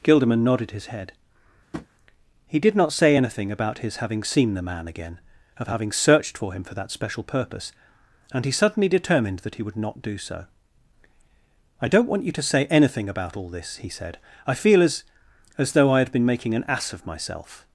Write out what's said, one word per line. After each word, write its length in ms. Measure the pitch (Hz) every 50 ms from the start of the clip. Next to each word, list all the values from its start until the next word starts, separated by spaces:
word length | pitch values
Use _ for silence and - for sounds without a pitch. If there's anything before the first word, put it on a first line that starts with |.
| -
Gilderman 400 | 151 156 147 131 117 117 117 117
nodded 280 | 123 127 123 113 -
his 160 | - 104 -
head. 260 | - - 107 92 - _ _ _ _ _ _ _ _ _ _ _ _ - - - _ _ _ _ _ _ _ _ _ _ _ _
He 120 | _ - 151
did 160 | 170 220 202
not 180 | 208 175 156 -
say 220 | - 170 151 143
anything 380 | 139 127 113 - - 104 98
about 280 | 107 - 110 107 113 -
his 180 | - 110 - -
having 260 | - 107 110 110 101
seen 300 | - - 151 127 110 101
the 80 | 92
Man 260 | 90 90 90 85 82 85
again 320 | 80 - 82 82 85 - _ - _ _ _ _ _ -
of 100 | 123 -
having 240 | 117 107 110 107
searched 440 | - - - 156 151 151 - - -
for 160 | - 110 95
Him 120 | 95 98 92
for 100 | - 98
that 160 | 101 95 -
special 320 | - - 107 104 - -
purpose, 500 | 104 - - 135 117 - - 101 - - _ _ _ _ _ _ _ _ _ _ _ _
and 120 | - 131 123
he 60 | 139
suddenly 380 | 131 - 208 214 208 214 202 190
determined 500 | 180 180 - - 180 139 110 101 95 92
that 140 | - 107 -
he 80 | -
would 140 | 110 104 95
not 260 | 107 107 107 - -
do 160 | - 110 104 98
so. 280 | - - - 82 87 _ _ _ _ _ _ _ _ _ _ _ _ _ _ _ _ _ _ _ _ _ _ _ _ _ _ _
"I 100 | - 117
don't 200 | - 220 240 -
want 160 | - 202 -
you 80 | 180
to 100 | - -
say 220 | 143 - - 135 143
anything 400 | - 170 151 147 131 - 117 104
about 300 | 98 95 95 92 87 -
all 140 | 104 92 87
this," 300 | 87 87 82 - - -
he 100 | - 92
said; 300 | - - 87 85 - - _ - - - _
"I 80 | - 131
feel 260 | - - 214 208 180
as 220 | 175 151 - - - _ _ _ _ _ _ _ _ _ _ -
as 140 | 135 131
though 180 | - 156 143 135
I 80 | 131 131
had 140 | 127 127
been 120 | - 123 120
making 300 | 123 123 117 - 113 110
an 80 | 117 - -
ass 240 | 135 - - -
of 120 | - 87 -
myself." 600 | 90 80 78 - - 87 80 80 - - - _ _